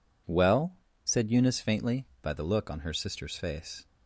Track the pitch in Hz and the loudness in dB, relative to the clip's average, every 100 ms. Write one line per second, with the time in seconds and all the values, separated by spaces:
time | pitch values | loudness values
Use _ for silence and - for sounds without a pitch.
0 | _ _ - 82 90 117 175 - _ _ | _ _ -2 4 6 4 2 -8 _ _
1 | - 123 110 120 127 - - 107 120 127 | -2 -2 2 4 4 2 -2 0 0 -4
2 | 127 - 76 73 78 107 - 76 80 76 | -6 -10 -8 -4 0 0 -2 -8 -6 -6
3 | 98 - - - 90 80 - - - _ | -6 -8 -10 -6 -6 -6 -10 -16 -18 _